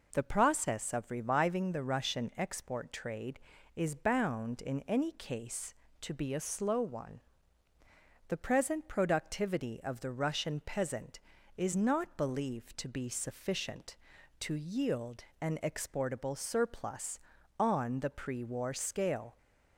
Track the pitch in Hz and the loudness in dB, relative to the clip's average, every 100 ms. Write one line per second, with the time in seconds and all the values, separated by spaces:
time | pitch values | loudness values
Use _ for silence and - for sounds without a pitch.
0 | _ - 135 196 254 311 - 110 - 120 | _ -2 2 6 6 6 0 0 0 -2
1 | - 120 113 135 170 185 185 165 131 131 | -2 -4 2 4 4 2 0 0 0 0
2 | - 127 117 - 185 - - 123 - - | 0 -2 -2 -2 -4 -4 -4 -6 -6 -8
3 | 120 110 113 135 - - - - 165 143 | -6 -4 -6 -8 -18 -20 -14 -2 -2 2
4 | 214 254 202 113 113 120 - 135 - 233 | 2 4 4 0 -2 -4 -2 -2 2 2
5 | 330 - - 117 117 - - - - - | 2 -4 -6 -6 -4 -8 -8 -14 -20 -14
6 | - 151 139 139 - - 202 233 214 113 | -8 -4 -2 -2 -4 -2 0 2 0 -4
7 | 113 110 _ _ _ _ _ _ - - | -10 -14 _ _ _ _ _ _ -20 -20
8 | - - - 170 - 262 269 311 - - | -20 -20 -6 -6 4 4 4 -2 -2 0
9 | 180 160 - - 202 180 127 113 135 123 | 4 4 2 -2 0 0 -2 -4 -4 -4
10 | 135 123 143 147 165 151 - 208 175 120 | -4 0 0 0 -2 -2 -2 -2 0 -2
11 | - - - - - - 185 180 220 302 | -6 -16 -20 -20 -16 -2 0 4 4 4
12 | 359 - 139 127 139 117 - - 135 131 | 0 0 0 2 -2 -4 -8 -10 -6 -4
13 | 123 - - - - 185 - 104 - - | -4 -4 -6 -4 -2 0 -2 -8 -12 -18
14 | - - - _ - 151 156 220 277 127 | -20 -20 -20 _ -2 -2 0 0 2 2
15 | 120 120 - _ 160 160 151 - - 143 | -2 -10 -16 _ 0 2 0 -2 -4 0
16 | 131 123 135 139 - 226 233 - 107 127 | 0 0 -4 -4 0 2 2 0 -6 -6
17 | - - - - - - 226 175 120 131 | -8 -10 -14 -20 -20 0 2 4 2 0
18 | 143 - - 123 120 123 123 135 - - | -2 -4 -6 -4 -4 -2 -2 -2 -4 0
19 | 190 123 113 - _ _ _ | 2 0 -4 -16 _ _ _